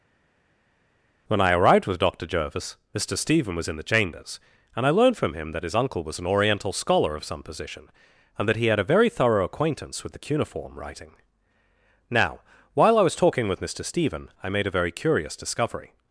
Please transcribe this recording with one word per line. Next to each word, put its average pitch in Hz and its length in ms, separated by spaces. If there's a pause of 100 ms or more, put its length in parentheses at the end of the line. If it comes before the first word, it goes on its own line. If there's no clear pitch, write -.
(1300)
When 101 140
I 92 120
arrived 104 340
with 90 120
Doctor 92 260
Jervis, 82 520 (180)
Mister 101 220
Stephen 127 400
was 82 100
in 85 80
the 78 80
chambers, - 560 (380)
and 120 100
I 143 40
learned 233 260
from 90 160
him 78 180
that 80 140
his 92 100
uncle 113 300
was 76 140
an 87 80
Oriental 101 440
scholar 101 460
of 76 80
some 76 180
position 78 460 (500)
and 104 80
that 110 100
he 113 100
had 107 120
a 110 140
very 170 160
thorough 117 340
acquaintance 90 600
with - 100
the - 60
cuneiform 73 600
writing. 73 340 (1000)
Now, 95 300 (340)
while 214 240
I 202 40
was 160 140
talking 127 320
with 90 120
Mister - 220
Stephen 80 460 (120)
I 95 100
made 101 160
a 95 100
very 87 160
curious 104 420
discovery. - 560 (200)